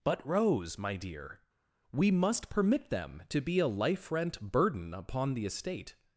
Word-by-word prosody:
But, -, -, 0 dB
Rose, 170 Hz, -, +2 dB
my 100 Hz, 0 st, -3 dB
dear, 90 Hz, -6 st, -11 dB, 0.5 s
we 185 Hz, +10 st, +4 dB
must 190 Hz, +5 st, +2 dB
permit 210 Hz, +8 st, +2 dB
them 80 Hz, -2 st, -5 dB
to 150 Hz, -, +1 dB
be 170 Hz, +6 st, 0 dB
a 175 Hz, -, +5 dB
life 160 Hz, -, -1 dB
rent 165 Hz, -2 st, -2 dB
burden 90 Hz, -4 st, +1 dB
upon 130 Hz, +7 st, -3 dB
the 110 Hz, -4 st, -4 dB
estate.' 100 Hz, -, -6 dB
135 Hz, 165 wpm, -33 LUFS, -, 0.5 s, a